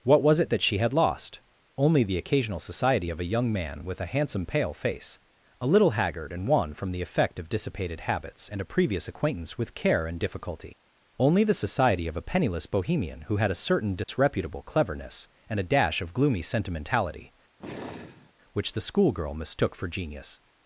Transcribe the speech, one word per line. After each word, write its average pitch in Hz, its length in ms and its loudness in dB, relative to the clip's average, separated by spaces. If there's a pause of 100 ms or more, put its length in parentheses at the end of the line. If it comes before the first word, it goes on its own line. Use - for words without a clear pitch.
What 131 200 6
was 151 160 6
it 170 100 2
that 110 140 2
she 98 160 2
had 117 160 2
lost? 131 460 0 (360)
Only 143 260 6
the 95 140 2
occasional 110 400 0
society 107 540 0
of 80 100 -4
a 87 120 -2
young 120 200 2
man 78 320 -4
with 90 160 -6
a 87 100 -4
handsome 131 360 -2
pale 107 280 -2
face, - 460 -4 (420)
a 123 60 -2
little 180 240 6
haggard 85 400 -2
and 87 160 -6
wan 104 260 2
from 92 200 -6
the 90 80 -4
effect - 360 -2
of 85 120 -10
dissipated 90 520 -4
habits - 480 -4
and 101 120 -6
a 95 60 -6
previous 123 420 0
acquaintance 87 480 -4
with - 180 -6
care 104 320 0
and 85 140 -6
difficulty - 520 -6 (460)
only 165 260 6
the 214 100 2
society 101 520 2
of 80 100 -4
a 82 60 -4
penniless 104 440 0
Bohemian 90 560 -2
who 104 160 -2
had 104 120 2
a 92 120 0
certain 107 340 0
disreputable 92 640 0
cleverness 76 680 -2 (200)
and 104 100 -2
a 92 80 -2
dash 101 360 2
of 87 100 -8
gloomy 123 300 2
sentimentality, 92 880 -2 (1200)
which - 180 -2
the 110 100 -4
schoolgirl 92 520 2
mistook - 420 -2
for - 140 -6
genius. 76 500 -6 (260)